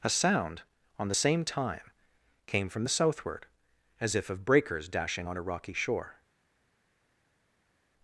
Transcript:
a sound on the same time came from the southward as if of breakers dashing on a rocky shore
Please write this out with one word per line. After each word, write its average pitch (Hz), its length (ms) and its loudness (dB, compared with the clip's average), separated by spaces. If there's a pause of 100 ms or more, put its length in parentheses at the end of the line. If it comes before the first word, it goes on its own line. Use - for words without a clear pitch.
a 110 60 2
sound 101 540 2 (340)
on 101 120 -2
the 98 60 0
same 160 300 4
time 123 480 -4 (560)
came 98 220 0
from 110 160 -2
the 117 60 0
southward 143 580 0 (540)
as 107 140 0
if 98 140 0
of 95 160 -6
breakers 90 440 4
dashing 87 400 -2
on 90 100 -4
a 90 60 -6
rocky 90 300 -6
shore - 440 -2 (1900)